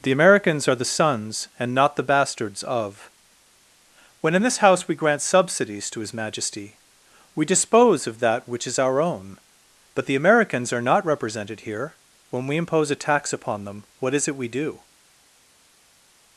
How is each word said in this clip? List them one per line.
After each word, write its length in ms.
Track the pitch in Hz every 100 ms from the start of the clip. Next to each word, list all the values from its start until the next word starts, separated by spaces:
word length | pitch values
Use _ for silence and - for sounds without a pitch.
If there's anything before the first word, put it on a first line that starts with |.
The 80 | 135
Americans 560 | 131 170 202 196 151 139
are 80 |
the 100 | 123
sons 600 | 123 - 160 117 107 - - -
and 160 | 123
not 200 | 127 143
the 80 | -
bastards 600 | 135 139 135 - 110 98
of.... 480 | - 123 104 104 - _ _ _ _ _ _ _ _ _ _ _
When 120 | 160
in 80 | 180
this 160 | 247 -
House 300 | 202 180 -
we 80 |
grant 260 | 156 156 147
subsidies 720 | - 185 185 - 107 104 -
to 80 | 120
his 140 | 104
Majesty, 680 | 117 110 113 - 107 104 _ _ _ _ _ _
we 100 | -
dispose 640 | 156 185 - 226 247 156 -
of 120 | 113
that 300 | 117 117 -
which 160 | 120
is 140 | 131 123
our 200 | 131 135
own; 380 | 170 107 95 95 _ _ _ _ _
but 140 | - 127
the 80 |
Americans 580 | 135 170 233 208 131 120
are 80 | 123
not 240 | 120 185
represented 560 | 175 143 113 110 104 107
here: 360 | - 107 147 _ _ _ _
when 160 | 127 131
we 100 | 151
impose 320 | 170 160 147
a 60 |
tax 360 | 143 - 147 -
upon 340 | 131 - 104
them, 200 | 101 101 - _
what 160 | 127
is 120 | 143 160
it 80 |
we 120 | 139 120
do? 340 | 123 151 - _ _ _ _ _ _ _ _ _ _ _ _ _ _ _